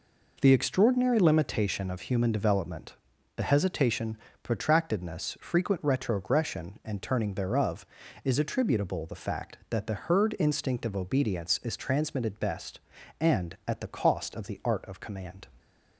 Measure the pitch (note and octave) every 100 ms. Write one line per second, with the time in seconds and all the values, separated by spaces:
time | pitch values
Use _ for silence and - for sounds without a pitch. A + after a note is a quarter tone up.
0 | _ _ _ _ C#3 C3 - - A3+ B3+
1 | B3+ A#3 E3 D#3 D3 - G2+ - F#2+ F#2
2 | - B2 A#2 G#2+ G#2+ G2 E2+ D#2+ - -
3 | _ _ _ - G2+ C#3+ F3+ - C3 -
4 | A2+ A2 - _ - A2+ - D#3+ - G2
5 | F2 D#2+ - - - F3 F3+ G3 D3 C3
6 | - G2+ - C#3 D#3 F#2+ E2+ G2+ - G2
7 | - B2+ G#2+ G2+ F#2+ B2+ G#2+ F2 - -
8 | - - C3+ B2+ D#3 - A#3 A2 F#2+ F2
9 | D#2+ E2+ - D#2+ - - _ A2+ G#2+ G#2
10 | - F3+ G#3+ - D3+ D3 - B2 A#2 F#2+
11 | F#2 C3+ A#2+ F2 E2 - A#2+ - - C3+
12 | D3+ C3+ A2+ G2+ G#2 F2 - - _ -
13 | - - D#3+ A2 F2 - - A2+ G2+ -
14 | E3 F2 - G#2 G#2+ G#2 B2 A2 - F#2+
15 | - F#2+ F2+ F#2+ - - _ _ _